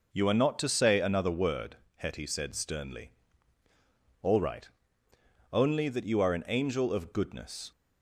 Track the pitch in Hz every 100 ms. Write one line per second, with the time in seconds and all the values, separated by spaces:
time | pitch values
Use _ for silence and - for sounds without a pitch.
0 | _ 92 98 110 143 143 147 - 117 101
1 | 92 98 92 85 90 67 55 - _ _
2 | 80 78 71 - 69 - - 78 69 60
3 | - _ _ _ _ _ _ _ _ _
4 | _ _ 90 107 76 58 - _ _ _
5 | _ _ _ _ _ 107 139 151 151 123
6 | 104 110 92 87 - 120 143 123 127 101
7 | 82 104 95 62 - - - _ _ _